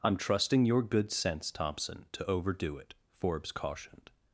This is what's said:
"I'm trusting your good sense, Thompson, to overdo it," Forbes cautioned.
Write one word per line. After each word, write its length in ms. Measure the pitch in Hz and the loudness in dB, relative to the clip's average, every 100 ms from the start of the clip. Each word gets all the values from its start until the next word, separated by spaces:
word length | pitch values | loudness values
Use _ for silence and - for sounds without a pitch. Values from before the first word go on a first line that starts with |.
"I'm 140 | 113 95 | 2 0
trusting 480 | - 101 - 131 | 2 2 4 4
your 160 | 120 120 | 6 4
good 300 | 110 110 104 | 4 2 2
sense, 400 | - 90 80 - | 0 -2 -2 -6
Thompson, 540 | - 76 73 - - - | -4 -4 -4 -8 -10 -14
to 140 | - - | -6 -2
overdo 520 | 92 90 90 82 69 | 0 0 0 -4 -4
it," 160 | - - _ | -12 -20 _
Forbes 400 | _ 90 80 - | _ -2 -2 -6
cautioned. 580 | - 76 73 - - - _ _ | -6 -6 -8 -14 -20 -20 _ _